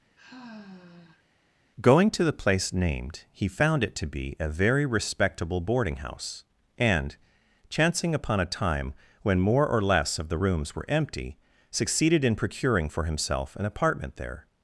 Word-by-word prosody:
Going 175 - +7
to 185 - +1
the 150 - +3
place 95 -6 0
named, 75 -7 -3
he 100 - -3
found 150 +10 +2
it - - -1
to - - -4
be 70 -1 -8
a 80 - -4
very 110 - +2
respectable 95 - -1
boarding 110 - -1
house, - - -9 0.3
and, 90 - +2 0.5
chancing 170 +1 +2
upon 110 -8 -1
a 90 - +1
time 75 -5 -3 0.3
when 95 -2 +2
more 125 +10 +4
or 115 -2 +1
less 95 -2 +2
of 80 - -8
the 80 - -3
rooms 85 -4 -1
were - - -8
empty, 145 - -3 0.3
succeeded 160 -2 +3
in 115 -3 +3
procuring 75 -6 -1
for 85 +2 -5
himself 75 -2 -3
an 100 - -4
apartment 105 - -2
there. - - -11
95 Hz, 150 wpm, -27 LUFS, -, 0.5 s, Going